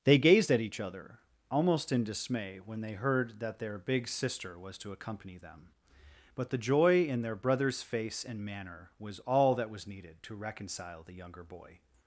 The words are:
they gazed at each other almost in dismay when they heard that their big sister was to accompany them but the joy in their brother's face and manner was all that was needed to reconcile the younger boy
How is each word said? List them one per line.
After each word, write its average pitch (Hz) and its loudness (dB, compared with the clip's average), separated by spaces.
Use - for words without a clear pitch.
they 143 10
gazed 165 8
at 120 6
each 107 -6
other 95 -10
almost 160 2
in 123 2
dismay 101 -6
when 110 -8
they 110 -6
heard 117 0
that 110 -6
their 107 -6
big 123 -2
sister - -6
was 95 -12
to 101 -10
accompany 95 -10
them 80 -18
but 127 -4
the 131 0
joy 156 6
in 123 -2
their 113 -4
brother's 131 0
face 113 -6
and 107 -8
manner 92 -12
was 104 -10
all 131 4
that 113 -4
was 104 -12
needed 87 -14
to 110 -12
reconcile 92 -10
the 90 -16
younger 87 -14
boy 87 -18